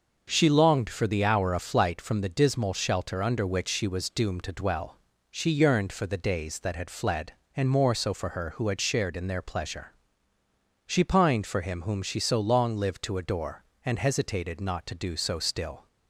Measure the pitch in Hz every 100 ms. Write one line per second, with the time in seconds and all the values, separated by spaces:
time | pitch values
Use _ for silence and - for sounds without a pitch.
0 | _ _ - - 165 147 160 143 107 -
1 | 110 101 101 107 92 87 - 123 92 85
2 | - 107 98 85 143 127 101 90 - 92
3 | - 92 104 120 95 92 - - 104 92
4 | - - 107 90 - 85 95 82 - -
5 | _ _ _ - 170 147 151 117 95 -
6 | 95 92 104 87 78 - 95 82 87 -
7 | 110 80 78 _ _ - 135 139 131 110
8 | 107 95 92 90 85 - 107 98 - 120
9 | 92 85 92 92 - 98 80 - - _
10 | _ _ _ _ _ _ _ _ - -
11 | 175 190 170 117 98 101 90 87 85 101
12 | 92 110 - 120 104 123 120 107 98 -
13 | - 95 87 90 73 - _ _ - 117
14 | 139 135 - 92 87 85 98 87 - 87
15 | 92 80 - 85 - - 78 69 _ _